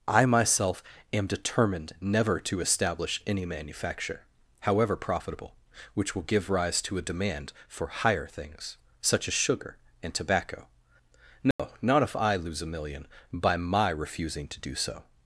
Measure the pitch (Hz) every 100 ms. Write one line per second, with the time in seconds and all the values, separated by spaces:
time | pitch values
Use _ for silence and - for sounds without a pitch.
0 | - 107 127 117 110 - 95 - - -
1 | _ 104 98 101 - - 110 87 78 -
2 | 95 107 110 87 - 92 82 - 95 82
3 | 80 - - 98 87 78 76 - 85 -
4 | - - _ _ _ _ - 101 113 90
5 | - 85 - 78 - - _ - - -
6 | 98 95 - 104 90 95 87 - - 95
7 | 85 87 101 73 69 - - - 82 -
8 | 113 92 73 - 76 - - - _ _
9 | - 110 - - - 127 - - _ _
10 | 82 - 90 92 - - - _ _ _
11 | _ _ - - 131 - - - 113 143
12 | 127 - 107 98 85 73 80 82 76 71
13 | 76 - - 90 95 87 87 98 101 76
14 | 76 - 80 - 71 - 71 65 - 78
15 | - _